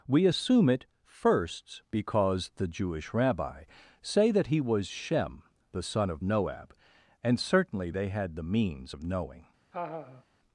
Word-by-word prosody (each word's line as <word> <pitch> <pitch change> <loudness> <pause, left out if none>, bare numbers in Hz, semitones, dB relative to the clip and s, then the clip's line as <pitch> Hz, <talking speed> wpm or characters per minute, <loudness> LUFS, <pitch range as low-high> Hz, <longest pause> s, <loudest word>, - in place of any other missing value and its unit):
We 150 +8 +5
assume 210 - +6
it, 125 0 +2 0.2
firsts - - 0
because 100 -4 0
the 95 - -2
Jewish 80 -2 -6
Rabbi 125 +2 0 0.4
say 210 +3 +4
that 200 -6 +3
he 155 - +2
was 110 - 0
Shem, - - -3 0.3
the - - -5
son 105 -3 0
of 80 +1 -7
Noab, 100 0 -1 0.5
and 120 0 +3
certainly 110 - +1
they 95 +3 -3
had 95 -5 -4
the 85 - -8
means 85 - -2
of - - -12
knowing. 90 -1 -6
105 Hz, 140 wpm, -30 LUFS, 90-130 Hz, 0.5 s, assume